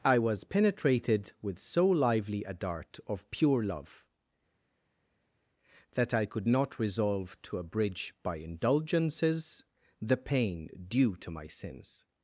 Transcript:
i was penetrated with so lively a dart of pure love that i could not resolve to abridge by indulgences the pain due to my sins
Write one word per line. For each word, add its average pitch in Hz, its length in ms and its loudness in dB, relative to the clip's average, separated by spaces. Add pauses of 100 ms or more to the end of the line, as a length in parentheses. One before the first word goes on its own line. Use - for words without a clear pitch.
i 131 140 6
was 113 260 2
penetrated 135 1000 2
with 98 160 -4
so - 280 2
lively 113 600 2
a 95 80 -8
dart 87 520 -8
of 101 240 -6
pure 139 320 2
love 85 440 -6 (1900)
that 120 200 2
i 110 120 2
could 104 240 -2
not 131 320 2
resolve 101 640 0
to - 160 -6
abridge 95 640 -4
by 87 140 -4
indulgences 156 1300 0 (360)
the 117 160 2
pain 101 540 -2 (180)
due 117 280 2
to - 120 -12
my 78 160 -8
sins - 600 -12 (180)